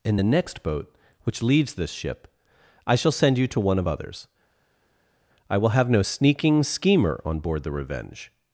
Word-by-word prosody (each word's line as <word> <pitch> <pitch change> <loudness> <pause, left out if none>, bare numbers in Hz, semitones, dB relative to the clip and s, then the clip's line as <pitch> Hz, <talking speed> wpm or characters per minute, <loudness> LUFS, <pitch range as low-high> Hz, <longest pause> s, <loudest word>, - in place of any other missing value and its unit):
In 110 -2 0
the 100 - +1
next 155 - 0
boat 75 -3 -6 0.3
which - - -4
leaves 140 +2 +2
this 85 -4 -5
ship - - -8 0.6
I 120 - +4
shall 140 +7 +3
send 140 -3 +3
you 130 0 +2
to 115 - -2
one 95 -2 +1
of 90 -2 -1
others; 75 - -7 1.2
I 100 - +1
will 115 +2 +3
have 125 +2 +2
no 110 -5 +4
sneaking 145 +8 +3
schemer 190 +4 +2
on 80 0 -4
board 80 -3 -4
the 75 - -6
Revenge. 70 -2 -9
115 Hz, 185 wpm, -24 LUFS, 90-140 Hz, 1.2 s, I